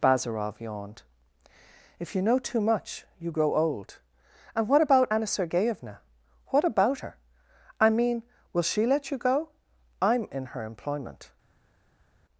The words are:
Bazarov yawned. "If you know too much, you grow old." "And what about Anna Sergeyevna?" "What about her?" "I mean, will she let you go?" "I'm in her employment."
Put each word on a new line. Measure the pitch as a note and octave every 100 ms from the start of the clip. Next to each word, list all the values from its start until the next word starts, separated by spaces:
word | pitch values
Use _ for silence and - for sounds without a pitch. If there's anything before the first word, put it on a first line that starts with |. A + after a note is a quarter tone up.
Bazarov | C#3 C3 B2 A2 G#2+ G#2
yawned. | A2+ G#2 G2+ G#2 _ _ _ _ _ - - - - _
"If | F3
you | F#3+
know | G3 B3+
too | - A#3
much, | G#3 A3 - - - _
you | E3
grow | D#3 D#3 -
old." | D#3+ A#2 F#2+ - _ _ _ _ - -
"And | G#3+
what | C#4+
about | D#4 C4 B3+
Anna | A3 A3
Sergeyevna?" | - E3+ F3 A3+ G#3+ A2+ G2+ _ _ _ _ _
"What | C4+
about | E4+ G#3 G#3+ C#4
her?" | A2+ - _ _ _ _ - _
"I | A3
mean, | A3 A#3+ A#3 - _ _
will | F3
she | E3 - A3+
let | C#4+ -
you | C4
go?" | B3+ C4+ D#4+ _ _ _ _ _
"I'm | G3 B3 G#3
in | C#3 C3
her | C3+
employment." | A2 A2+ - D3 G2+ C#2 - _ _ _ _ _ _ _ _ _ _